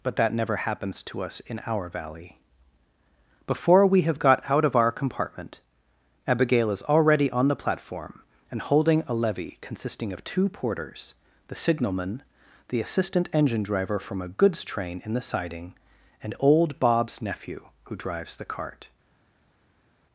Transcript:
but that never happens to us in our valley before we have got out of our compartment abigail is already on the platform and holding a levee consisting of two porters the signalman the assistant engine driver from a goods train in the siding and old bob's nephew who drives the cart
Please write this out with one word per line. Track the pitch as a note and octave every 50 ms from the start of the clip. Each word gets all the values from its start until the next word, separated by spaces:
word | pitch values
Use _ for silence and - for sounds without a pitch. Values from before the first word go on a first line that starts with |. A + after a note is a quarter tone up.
| _
but | B2+ A#2+
that | - A#2 A2 A2+
never | A2+ A2+ A2 G#2+
happens | - - A2+ G#2+ - - G2 F2+ - -
to | - - G2
us | F#2 E2+ - -
in | - - A#2 A2 -
our | A#2+ A2+ G#2 F2+ F2
valley | F2 F2 D#2+ D#2 D#2 E2 E2+ F2+ - _ _ _ _ _ _ _ _ _ _ _ _ _ _ _ _ _ _ _ _ _ _
before | - B2+ - - E3+ F3 F#3+ G3+
we | F#3+ F#3+ F#3+ D3
have | E3 D3+ -
got | - C#3 C3 - - -
out | C#3 D3+ D#3
of | C#3 -
our | A#2+ A2+ A#2
compartment | - - C#3 B2+ - - F#2 - - - E2+ - - - _ _ _ _ _ _ _ _ _ _ _ _ _
abigail | - B2+ A#2 C3 A#2+ B2+ A#2 A#2 G#2+
is | G2+ F#2+ -
already | - D3 D#3+ D#3 D#3 D3+ C#3+ C#3+ B2
on | A#2+ B2 C3
the | C#3+ C#3+
platform | - - - F2 D#2+ - - F#2 F2 D2+ - - - _ _ _ _ _ _
and | - A2
holding | - - D3 D3+ D#3 D#3+ D#3+ D#3 D#3+
a | - B2
levee | A2+ A#2 A2 G2+ F#2 E2+ D#2 - _
consisting | - - A2 - - A#2+ - - A#2+ G#2 F#2
of | - -
two | - - F#3 F#3+ G3
porters | F#3 - - A#2 F#2+ E2 D#2 - - - - - - _ _ _ _ _ _
the | - -
signalman | - - - E3 D3 B2+ G2+ F#2+ F#2 F2+ F#2 G#2+ C#3 _ _ _ _ _ _ _ _ _ -
the | - A#2
assistant | G#2+ - - F#3+ F#3 - - F3+ F3 - -
engine | D#3 D3+ C3 A#2 A2 G#2
driver | F#2+ G#2 F#2+ F#2+ F#2+ G#2 G2
from | - - G#2 F#2+
a | F2+
goods | F2+ F#2+ - G3 G3+ E3 - -
train | - - A2 F#2 F2 F2 F2+ -
in | G#2+ A2
the | B2
siding | - - - G2 F2 E2+ E2 E2 E2+ F2+ - _ _ _ _ _ _ _ _ _ -
and | G#2+ - -
old | C#3 C#3+ D3+ D#3+ E3+ D#3 C3+ _
bob's | C3+ A#2+ A#2 A#2 A#2 A#2 - -
nephew | A#2+ G2+ F#2 - - - D#2+ - - - _ _ _
who | - A2
drives | F#2+ - F#2+ E2+ E2 E2 - -
the | - G#2+
cart | - - - E2 D2+ - _ - - _ _ _ _ _ _ _ _ _ _ _ _ _ _ _ _ _ _ _ _ _ _ _ _